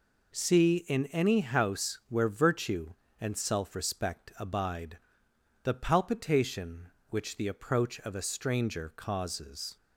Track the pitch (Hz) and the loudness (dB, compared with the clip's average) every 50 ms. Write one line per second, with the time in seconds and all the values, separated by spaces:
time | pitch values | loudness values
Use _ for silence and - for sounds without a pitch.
0 | _ _ _ _ _ _ - - - - 180 175 170 170 170 175 - - 151 160 | _ _ _ _ _ _ -8 -6 0 4 6 6 8 6 4 2 0 0 0 0
1 | 139 139 - 165 170 202 226 220 160 117 127 135 113 98 98 - - - - - | 0 0 0 2 2 4 4 4 2 2 2 2 2 2 0 -2 -4 -6 -6 -10
2 | _ _ 117 117 113 113 101 107 147 165 165 - - - 101 87 80 80 87 _ | _ _ 2 2 2 2 4 4 4 4 4 2 -2 -2 -2 -4 -4 -8 -14 _
3 | _ _ _ _ 110 107 104 - - - 110 101 95 - - 92 - - - _ | _ _ _ _ -6 -4 -4 -4 -2 0 0 0 0 -2 -6 -4 -4 -4 -2 _
4 | - 92 87 _ _ - - - 110 92 90 101 95 92 87 85 85 80 80 - | -4 -4 -4 _ _ -20 -12 -10 -8 -4 -2 -2 -2 -2 -4 -6 -8 -10 -14 -20
5 | _ _ _ _ _ _ _ _ _ _ _ _ _ 131 127 - - - 156 180 | _ _ _ _ _ _ _ _ _ _ _ _ _ -4 -4 -2 0 2 4 4
6 | 185 - 233 226 - - 156 135 120 - - 101 87 85 85 85 87 87 _ _ | 4 2 -4 -4 0 2 4 4 4 2 -4 -8 -8 -8 -10 -12 -14 -18 _ _
7 | _ _ - 107 - - - - 104 101 98 _ - - 135 120 120 120 - - | _ _ -4 -4 -4 -4 -8 -4 -4 -4 -4 _ -4 0 2 2 2 0 -4 -10
8 | - 110 95 98 - - - - - 135 123 123 117 110 - 85 80 80 _ - | -10 -8 -6 -4 -6 -6 -6 -4 -2 -2 0 0 0 0 -2 -4 -8 -8 _ -10
9 | - - 101 92 92 87 - - 78 69 69 - - - - _ _ _ _ | -6 -4 -2 -2 -2 -4 -6 -10 -10 -14 -12 -10 -10 -10 -12 _ _ _ _